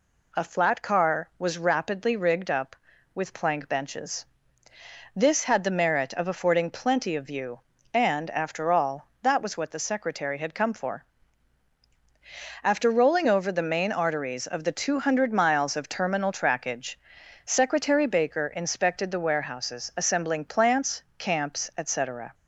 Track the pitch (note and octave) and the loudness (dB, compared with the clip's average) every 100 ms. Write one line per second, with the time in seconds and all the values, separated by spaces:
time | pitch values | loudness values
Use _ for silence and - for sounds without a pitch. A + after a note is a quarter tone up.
0 | _ _ _ - E3 - F3 E3+ - G3+ | _ _ _ -6 -4 0 2 0 0 2
1 | D#3+ D#3 E3 _ F3+ E3 E3+ D#3 E3 F#3+ | 4 0 -6 _ -4 0 2 2 0 -4
2 | A#3 A3+ F3 E3+ F#3 C#3 C3+ - _ _ | -2 0 2 2 0 -2 -2 -12 _ _
3 | _ - F#3+ - E3 D3+ D3 C#3 C#3+ - | _ -6 -6 -2 -2 -2 -2 -4 -4 -10
4 | D3+ - - _ _ _ _ - - - | -10 -10 -12 _ _ _ _ -20 -20 -20
5 | - F#3 C4 D4+ - G#3+ F#3+ F3+ E3 D3+ | -12 2 4 4 2 2 2 2 2 2
6 | C3 - F3 F3 F3+ E3+ E3+ - B3 C4 | 0 -2 -4 0 2 2 0 -4 0 0
7 | G3+ D3+ C3+ C#3+ C3 A#2+ _ _ _ A#3 | 0 -4 -4 -8 -8 -10 _ _ _ 0
8 | A3+ D3 D#3+ - D#3 - D#3+ F3 C#3 C3+ | 2 0 -2 -4 -4 -2 2 2 2 -4
9 | - _ B3+ C#4 G3 - D#3 D#3 - G#3+ | -14 _ 2 4 2 0 -6 -6 -4 -4
10 | E3+ - C#3+ C#3 D#3+ - A3+ G#3+ B2+ A2+ | -4 -4 -4 -4 -6 0 0 0 -6 -6
11 | _ _ _ _ _ _ _ _ _ _ | _ _ _ _ _ _ _ _ _ _
12 | _ _ - - - - G3 G3+ A#3 A3+ | _ _ -20 -16 -16 -2 0 2 2 6
13 | B3+ F4 D4 G3 F#3 F3 E3 E3 G3 F3 | 6 6 4 4 2 -2 0 0 0 0
14 | E3+ D#3 C3+ B2+ - E3+ E3+ - - C#4+ | 0 0 -4 -6 -6 -4 -4 -2 -2 0
15 | C4+ C4 C4 G#3+ E3 D3+ C#3+ D3+ C#3+ - | 2 2 2 4 4 4 2 -4 -6 -4
16 | F#3 G3 G3 - D3+ B2+ B2+ A#2+ - - | -2 0 -2 0 0 0 -2 -8 -10 -14
17 | _ - - - - - C4 D4+ D4 C#4+ | _ -20 -20 -20 -4 0 2 2 2 2
18 | D4 F3+ D3+ D#3+ D3 - E3+ - F3+ F3 | 4 2 0 -2 -4 -4 -6 0 0 0
19 | F#3+ F#3 E3 D3+ D3 B2 - B2 - - | -4 -2 0 0 -4 -8 -10 -10 -10 -6
20 | F3 F3 D#3+ D#3 D3 - A#3 C4 C#4 - | -2 -2 0 -4 -2 2 4 2 -2 -8
21 | _ _ G3+ D#3+ D3 - - - D#3 - | _ _ -2 -2 -2 -6 -8 -8 -6 -4
22 | C3 A#2+ A2+ _ | -4 -6 -12 _